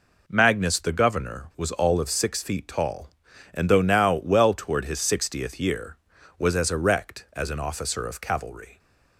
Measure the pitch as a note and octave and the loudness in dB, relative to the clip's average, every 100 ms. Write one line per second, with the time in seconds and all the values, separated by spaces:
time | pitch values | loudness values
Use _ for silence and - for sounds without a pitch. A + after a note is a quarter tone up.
0 | _ _ _ G#2 A2+ G#2+ F2+ - - D#2+ | _ _ _ 4 4 4 0 0 -2 2
1 | A#2 G2+ B1 A#1+ C2 - E2 - E2+ F2 | 2 2 -6 -10 -14 -8 -6 0 2 2
2 | D#2 - A2+ - - F#2 - - D#2+ - | 0 -2 -2 -4 -6 -6 -4 -4 -4 -4
3 | - _ _ - - - F2 G2 F#2 G2+ | -14 _ _ -20 -12 -4 4 4 6 4
4 | G2+ E2 E2+ G2+ A2+ G2 - D2 C#2+ D2 | 4 2 2 4 4 2 -2 -4 -2 -4
5 | - G2+ - C#2 C2 - F#2 B1 - - | -2 -2 -4 -6 -8 -4 -2 -2 -8 -18
6 | _ _ - _ F2 F2 E2 D#2+ F2+ G2 | _ _ -20 _ 0 2 0 0 2 2
7 | - - - - D2 D2 C#2+ - D2 - | -2 -20 -14 -8 -6 -4 -6 -6 -6 -6
8 | A#1 - - C#2 A#1 A1+ - - _ _ | -8 -8 -4 -4 -6 -14 -18 -20 _ _
9 | _ | _